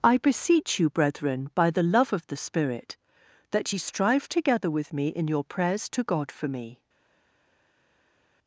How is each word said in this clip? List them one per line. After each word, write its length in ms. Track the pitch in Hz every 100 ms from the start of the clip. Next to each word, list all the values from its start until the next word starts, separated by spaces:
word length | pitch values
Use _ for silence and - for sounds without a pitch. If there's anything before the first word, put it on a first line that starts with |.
"I 140 | 240 247
beseech 600 | 277 - - 330 - -
you, 100 | 156
brethren, 600 | 165 147 - 143 131 135
by 160 | - 170
the 140 | 165
love 280 | 170 214 262
of 140 | 185
the 120 | _ 139
Spirit, 600 | - 170 143 120 - - _ _ _ _ _
that 200 | 208 -
ye 80 | 190
strive 520 | - - 196 269 -
together 420 | 339 294 233 175
with 220 | 151 147
me 160 | 143 143
in 180 | - 156
your 160 | 151
prayers 460 | 143 - 175 202 -
to 160 | -
God 260 | 240 165 143
for 160 | - 143
me. 360 | 131 117 117 _ _ _ _ _ _ _ _ _ _ _ _ _ _ _ _